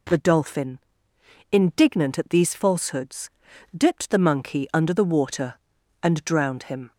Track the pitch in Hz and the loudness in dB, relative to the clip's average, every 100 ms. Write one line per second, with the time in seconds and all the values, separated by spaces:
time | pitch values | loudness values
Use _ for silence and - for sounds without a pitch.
0 | - 165 - 165 - - 131 127 _ _ | -2 0 2 2 0 -8 -8 -12 _ _
1 | _ _ _ - _ 202 185 - 311 - | _ _ _ -20 _ 2 2 4 2 4
2 | 139 135 - 175 175 - 202 175 - 135 | -2 -2 0 2 2 0 -2 -2 -4 -8
3 | 131 - - _ _ - - 165 320 - | -10 -14 -16 _ _ -20 -20 0 0 0
4 | - 202 175 143 - 143 131 160 160 175 | -2 2 2 2 -4 -6 -2 0 0 0
5 | 190 160 131 - 127 - _ _ _ _ | 2 0 -2 -4 -10 -10 _ _ _ _
6 | 175 160 - 160 139 127 - 135 120 | -2 -2 -2 -2 -2 -6 -10 -12 -12